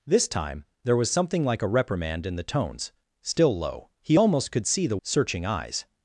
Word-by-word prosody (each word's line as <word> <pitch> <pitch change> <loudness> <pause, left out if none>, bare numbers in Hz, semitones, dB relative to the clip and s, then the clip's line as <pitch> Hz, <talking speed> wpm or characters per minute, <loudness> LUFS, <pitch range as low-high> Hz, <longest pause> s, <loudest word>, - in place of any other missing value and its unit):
This - - +5
time 75 -1 -6 0.2
there 120 -1 +3
was 120 -2 +1
something 180 +1 +1
like 120 -5 -1
a 105 - 0
reprimand 90 -8 -1
in 95 -2 -5
the 85 - -6
tones, - - -4 0.3
still 160 -8 +3
low. 85 - -7
He 155 - +4
almost 195 - +5
could 125 -5 -2
see 185 -4 +2
the 105 - -2
searching - - 0
eyes. - - -4
120 Hz, 200 wpm, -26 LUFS, 95-155 Hz, 0.3 s, This